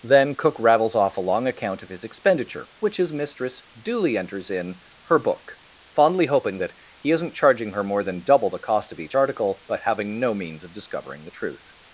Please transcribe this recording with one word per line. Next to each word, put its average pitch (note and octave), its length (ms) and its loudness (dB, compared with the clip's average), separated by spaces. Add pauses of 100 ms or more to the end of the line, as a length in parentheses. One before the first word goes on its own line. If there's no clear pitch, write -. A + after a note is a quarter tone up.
Then C#3 320 6
cook D3+ 220 2
rattles A2+ 380 4
off G2 220 2
a G2 40 -2
long F#2+ 240 0
account G#2 380 -4
of - 60 -18
his F#2 140 -12
expenditure, - 680 -2 (100)
which G#3 180 -2
his E3+ 160 -2
mistress C#3+ 500 -8 (160)
duly F#3 380 -2
enters F#2 320 -6
in F2+ 300 -6 (240)
her D#3+ 160 2
book, - 400 -4 (280)
fondly E3 380 4
hoping B2+ 320 0
that F2+ 160 -4 (260)
he C#3+ 120 -2
isn't E3 240 -2
charging A#2 380 2
her G2+ 100 -2
more G2+ 200 0
than F2+ 200 -6
double B2 260 4
the F2+ 100 -6
cost G#2+ 320 0
of F2 80 -12
each E2 180 -4
article, A#2 500 0
but - 160 -4
having G#2+ 380 -2
no A#2+ 160 0
means E2 280 -8
of F2 100 -18
discovering D2+ 520 -12
the E2+ 60 -16
truth. - 460 -10 (180)